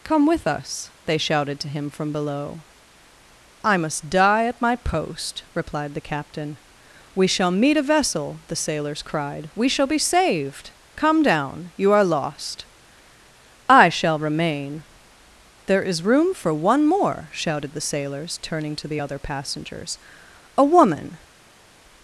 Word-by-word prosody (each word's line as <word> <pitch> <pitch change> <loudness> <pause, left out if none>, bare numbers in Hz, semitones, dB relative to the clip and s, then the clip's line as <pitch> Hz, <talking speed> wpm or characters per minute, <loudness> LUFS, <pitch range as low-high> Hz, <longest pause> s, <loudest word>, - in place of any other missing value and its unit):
"Come 310 -2 +3
with 330 +1 +1
us!" - - -5
they 160 -2 +1
shouted 145 -2 -1
to - - -4
him 145 0 -7
from 150 +1 -7
below. 150 +1 -6 1.0
"I 210 -3 +4
must 155 -2 -4
die 200 +6 +4
at 240 +1 -6
my 240 0 +2
post," 170 -7 -6
replied 150 -3 -6
the 160 - -8
captain. 150 -1 -9 0.5
"We 190 -1 +3
shall 180 -1 +2
meet 260 +12 +4
a 305 - +2
vessel," 240 - 0
the 170 - -7
sailors 150 -2 -4
cried; 150 0 -7
"we 235 +6 +1
shall 275 +1 +2
be 305 +1 0
saved! 180 - +1 0.2
Come 315 +1 +3
down! 160 - 0
you 195 +1 +3
are 210 0 +7
lost!" 170 -5 -3 1.0
"I 260 -8 +11
shall 160 -1 0
remain." 155 -1 -3 0.8
"There 195 0 +3
is 175 -4 -3
room 290 - +4
for 170 - -2
one 220 - +3
more!" 345 - +1
shouted 150 -4 -4
the 150 - -8
sailors, 145 +2 -5
turning 155 -2 -6
to 160 - -8
the 155 -1 -5
other 140 -1 -7
passengers. 140 -2 -8 0.6
"A 265 - +8
woman!" 340 +4 +4
165 Hz, 145 wpm, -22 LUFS, 150-235 Hz, 1.0 s, I